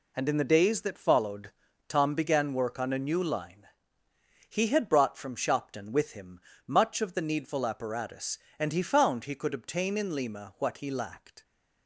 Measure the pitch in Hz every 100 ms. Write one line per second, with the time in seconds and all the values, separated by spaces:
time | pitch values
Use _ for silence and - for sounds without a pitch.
0 | _ - 135 151 135 160 190 220 202 -
1 | - 135 107 104 104 _ _ _ _ 147
2 | 143 147 156 151 147 131 123 131 127 135
3 | 139 170 175 110 87 95 - _ _ _
4 | _ _ _ _ _ - 220 294 220 147
5 | 135 - 135 120 - 131 - 104 101 131
6 | 147 107 92 90 - - - 151 220 -
7 | 208 180 156 156 131 139 120 107 110 113
8 | 107 - - - _ _ 156 165 180 285
9 | 233 120 135 143 151 131 - 175 185 208
10 | 202 147 123 104 101 _ 131 - 143 135
11 | 101 - - - _ _ _ _